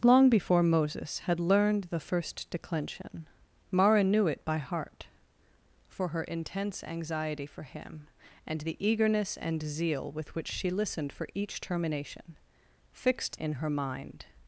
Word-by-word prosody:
Long 255 +2 +10
before 180 -6 +5
Moses 160 -3 +1
had 175 -1 +2
learned 200 +3 +4
the 170 -1 -3
first 175 +1 -4
declension, 160 -1 -6 0.4
Mara 200 +3 +6
knew 205 +2 +4
it 155 -5 -1
by 155 0 0
heart; 140 -5 -6 0.8
for 185 - -3
her 165 -1 -3
intense 190 +5 -5
anxiety 155 -3 -4
for 145 - -13
him, 150 +1 -12 0.4
and 155 -1 -3
the 160 +1 -4
eagerness 215 -1 +2
and 160 -1 -3
zeal 155 -1 -2
with 155 0 -8
which 165 - -5
she 180 - -2
listened 180 -7 -2
for - - -6
each 200 +1 -4
termination, 165 -2 -4 0.6
fixed 255 0 0
in 155 -1 -2
her 150 +3 -3
mind. 140 -3 -4
165 Hz, 145 wpm, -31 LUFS, 155-195 Hz, 0.8 s, Long